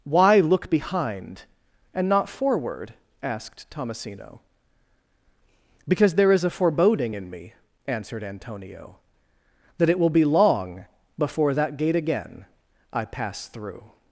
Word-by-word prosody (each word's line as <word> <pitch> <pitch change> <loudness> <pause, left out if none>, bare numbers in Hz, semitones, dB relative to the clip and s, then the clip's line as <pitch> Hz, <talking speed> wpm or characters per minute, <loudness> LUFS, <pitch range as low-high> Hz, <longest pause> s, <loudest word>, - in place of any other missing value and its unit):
"Why 185 +8 +6
look 185 +1 +2
behind, 155 - -3 0.5
and 185 0 -1
not 200 0 +2
forward?" 275 0 -3 0.3
asked - - -8
Tommasino. 115 -7 -10 1.5
"Because 185 -1 +4
there 195 0 +6
is 190 -2 +4
a 180 - +2
foreboding 170 - +2
in 95 -3 -10
me," 90 -1 -15 0.3
answered 110 +1 -6
Antonio, 100 -1 -13 0.8
"that 170 -1 +4
it 175 - +2
will 170 -1 +3
be 160 0 +4
long 120 - +2 0.3
before 145 -1 0
that 150 0 -1
gate 155 +3 0
again 160 -2 -4 0.5
I - - -3
pass - - -8
through. - - -13
155 Hz, 125 wpm, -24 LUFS, 110-180 Hz, 1.5 s, Why